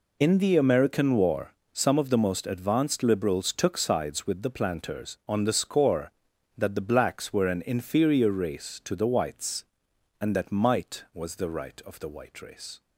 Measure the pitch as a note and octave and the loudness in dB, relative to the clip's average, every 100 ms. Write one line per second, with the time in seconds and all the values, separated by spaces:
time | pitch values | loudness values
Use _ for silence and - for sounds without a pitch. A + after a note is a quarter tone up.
0 | _ _ D3 F#3+ G3 E3+ C3+ B2+ C#3 - | _ _ 4 4 4 4 6 4 4 2
1 | C#3 A#2+ F2+ C#2 C2+ _ _ - - C#3+ | 2 4 2 0 -6 _ _ -2 2 2
2 | C3+ B2 G#2 F#2+ G2+ F#2 F#2+ A#2 D3 - | 2 2 2 -2 -6 -6 0 0 0 0
3 | A#2+ G#2 G#2 F#2 - - F3+ - - E2+ | 2 2 2 0 -2 0 -2 0 -2 0
4 | D2+ D2 - F2+ B2+ - G2+ E2 - - | -2 -6 -6 -4 -6 -4 -4 -4 -8 -10
5 | - - - G#2 G#2 - - D3 C#3 E2 | -12 -16 -6 -2 0 -2 0 2 4 2
6 | C#2+ _ _ _ _ - G#2 G2+ G2 A#2+ | -4 _ _ _ _ -4 -2 -2 2 4
7 | A2 - - G#2 F#2 F2 G#2+ A#2+ - D3+ | 2 -2 -4 0 2 0 -2 -6 0 2
8 | D#3+ C#3+ A2 G2 F2 C#2+ - - - F2+ | 4 4 2 2 -4 -6 -14 -16 -10 -2
9 | A2+ B2 D2+ - - - _ _ _ _ | 0 0 -2 -6 -8 -10 _ _ _ _
10 | _ _ G#2+ F#2+ F2+ G2+ A#2+ A2+ - - | _ _ -2 -2 -2 0 2 0 -4 -16
11 | - - E2+ - F2 D#2+ C2 - - - | -14 -10 -10 -6 -6 -6 -10 -16 -20 -12
12 | D#2 C#2+ C2 - E2+ - - - _ | -12 -12 -18 -18 -20 -16 -18 -18 _